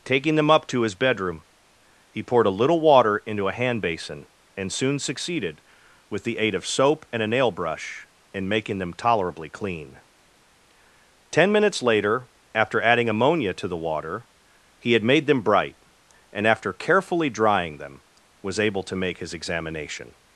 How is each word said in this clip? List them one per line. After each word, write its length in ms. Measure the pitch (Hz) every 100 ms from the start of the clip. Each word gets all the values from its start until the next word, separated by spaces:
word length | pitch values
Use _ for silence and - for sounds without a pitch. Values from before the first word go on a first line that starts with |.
Taking 320 | - 135 151
them 140 | 156 151
up 180 | 156 -
to 140 | 127
his 140 | 113
bedroom 480 | 92 131 110 92 80 _ _ _ _ _ _ _
he 100 | 110
poured 240 | 104 120 104
a 100 | 95
little 240 | 135 170
water 380 | 156 135 113 104
into 280 | - 104 95
a 60 |
hand 280 | 98 123 117
basin, 440 | 90 80 - 73 69 _ _ -
and 120 | 95
soon 300 | - 131 143
succeeded, 640 | - 131 - 170 90 73 _ _ _ _ _
with 160 | 101
the 140 | 120 101
aid 140 | 110
of 140 | 92 -
soap 380 | - 139 151 -
and 140 | 117
a 40 | 110
nail 240 | 123 123
brush, 540 | 90 82 76 - - - _ _
in 160 | 101 95
making 300 | 110 110 101
them 140 | 90
tolerably 540 | 85 117 113 90 78 78
clean. 500 | - 101 85 71 - _ _ _ _ _ _ _ _ _ _ _ _ _
Ten 220 | 151 185
minutes 280 | 208 208 -
later, 460 | 120 110 101 120 123 _ _
after 280 | 110 110 113
adding 260 | 110 120 117
ammonia 460 | 107 127 170 101
to 140 | 87 98
the 100 | 85
water, 480 | 80 76 78 101 - _ _ _ _ _
he 140 | 120
had 140 | 117
made 200 | 110 151
them 140 | 143 139
bright, 380 | 101 98 73 - _ _ _ _ _
and 120 | 101
after 280 | 107 113 101
carefully 560 | - - 185 185 175 151
drying 480 | 107 110 101 85 71
them, 240 | 73 67 _ _ _ _
was 180 | 98 95
able 240 | 107 98
to 120 | 92
make 240 | 95 92 87
his 140 | 85
examination. 800 | 82 - 85 80 80 73 - 60 _ _